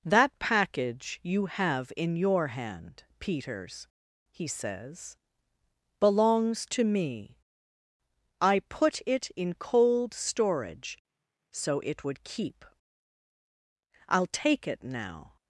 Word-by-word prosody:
'That 235 +10 +6
package 135 - 0
you 195 +3 0
have 170 -10 -1
in 170 +2 -1
your 185 -2 +2
hand, 110 - -10 0.2
Peters,' - - -7 0.4
he - - -8
says, - - -8 0.8
'belongs 225 +2 +4
to 245 - +1
me. 165 - -2 1.0
I 195 +2 +5
put 310 +9 +1
it 260 +1 -1
in 180 -1 -3
cold 240 -1 +3
storage 200 -7 -2 0.5
so 145 -1 -1
it 145 -1 -6
would 140 -1 -6
keep. - - -7 1.4
I'll 180 - +4
take 290 - +1
it - - -5
now.' 100 - -9
185 Hz, 105 wpm, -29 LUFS, 140-225 Hz, 1.4 s, That